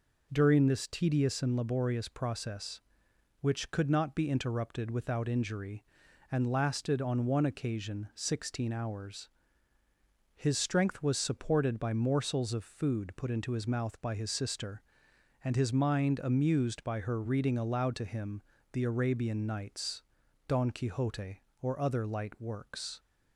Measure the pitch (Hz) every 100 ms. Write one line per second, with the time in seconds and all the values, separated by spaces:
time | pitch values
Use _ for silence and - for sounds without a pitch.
0 | _ _ _ 139 147 147 135 131 - -
1 | 170 147 135 - 127 123 117 127 123 120
2 | 113 - 120 113 120 101 - - _ _
3 | _ _ _ _ 139 135 - - 143 151
4 | 156 - 151 131 127 117 113 - 110 117
5 | - 117 117 120 107 107 98 107 _ _
6 | - - _ 131 120 131 143 131 - 135
7 | 127 120 120 139 147 - 123 113 101 101
8 | 107 - - 151 - - 117 113 113 101
9 | 98 - - _ _ _ _ _ _ _
10 | _ _ _ _ 147 135 - 180 190 -
11 | 147 131 - 127 - 156 135 113 117 113
12 | 123 143 - 139 117 117 - - 151 117
13 | 95 - 123 117 117 117 107 120 113 -
14 | 117 107 110 - 131 - 101 107 _ _
15 | _ _ _ _ 131 123 127 131 143 143
16 | 139 139 131 127 151 156 120 - - 113
17 | 101 113 107 135 135 120 113 123 127 120
18 | 104 110 104 104 _ _ _ 131 123 117
19 | 127 123 117 107 107 107 101 - - -
20 | _ _ _ _ - 127 123 - 120 113
21 | 120 - 95 98 _ _ 127 131 143 123
22 | 107 107 107 - 113 104 - - - -
23 | _ _ _